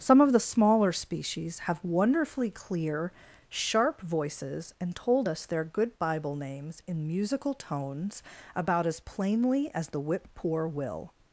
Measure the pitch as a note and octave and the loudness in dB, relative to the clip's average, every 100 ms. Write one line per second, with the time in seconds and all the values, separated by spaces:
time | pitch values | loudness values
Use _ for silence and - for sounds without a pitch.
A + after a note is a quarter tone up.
0 | - C4 C#4+ A#3+ - - G#3+ A3 G3 E3 | 8 8 8 6 4 4 6 6 4 0
1 | - D#3+ D3 - E3 - - E3+ F3+ E3+ | -4 -6 -6 -6 -8 -6 -4 -4 0 2
2 | G#3+ D#4+ D4 - A#3 - - F3+ D#3 D3+ | 4 4 0 -2 -4 -6 -4 -2 -2 -2
3 | F3 - - - _ - - A3 C4+ D#4+ | -4 -8 -20 -20 _ -6 0 2 2 0
4 | E3+ E3 D3 - C3+ D3+ E3 _ F3+ - | -2 -2 -2 -6 -8 -8 -10 _ -8 -4
5 | - B3+ G#3+ D#3 - E3 D#3+ G#3 A#3 - | 2 2 2 -4 -2 -4 -2 -2 -2 -2
6 | D#3+ D#3 D3 C#3+ C3+ C3+ D3 - - E3 | -2 -2 -2 -6 -6 -10 -12 -12 -6 -4
7 | D3+ F3 G#3 C4+ C#4+ C4+ - C#3+ C3+ C#3 | -2 -2 -2 -2 -2 -6 -6 -4 -4 -6
8 | G3 - - - - - F3+ F3 E3+ D#3+ | -6 -8 -16 -20 -8 -4 0 2 0 -4
9 | - - G3 A3 B3 C4+ D4 D#3+ D#3+ D3 | -10 -4 0 2 2 0 -2 -4 -4 -4
10 | D3 F3 - - E3+ D#3+ D#3+ C#3+ C3 D#2+ | -2 -4 -4 -6 -2 -2 -2 -4 -6 -6
11 | - _ _ | -10 _ _